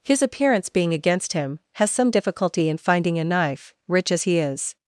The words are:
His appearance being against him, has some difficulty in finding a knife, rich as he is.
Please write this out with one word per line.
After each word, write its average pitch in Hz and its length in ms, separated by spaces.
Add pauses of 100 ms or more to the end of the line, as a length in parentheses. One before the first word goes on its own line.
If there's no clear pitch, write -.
His 269 180
appearance 262 480
being 170 240
against 175 400
him, 147 260 (140)
has 208 180
some 254 200
difficulty 185 580
in 156 80
finding 175 420
a 160 40
knife, 165 500 (140)
rich 180 240
as 170 120
he 175 160
is. 143 360 (240)